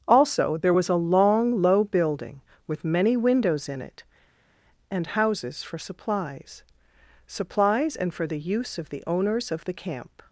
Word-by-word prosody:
Also, 265 - +5
there 180 +2 +3
was 180 0 +3
a 180 - +4
long, 200 +6 +4
low 190 +4 +5
building 155 -8 -2 0.3
with 155 +1 -6
many 180 +9 +2
windows 235 - +2
in 135 -2 -7
it, - - -16 0.9
and 180 -4 -4
houses 215 - -1
for 165 - -10
supplies 185 - -7 0.7
supplies 220 +9 +1
and 180 -2 -4
for 165 - -3
the 155 -1 -6
use 205 +7 -4
of 165 - -7
the 140 - -10
owners 200 +6 -1
of 160 +1 -5
the 180 - -4
camp. 165 -8 -10
180 Hz, 155 wpm, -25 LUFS, 160-215 Hz, 0.9 s, Also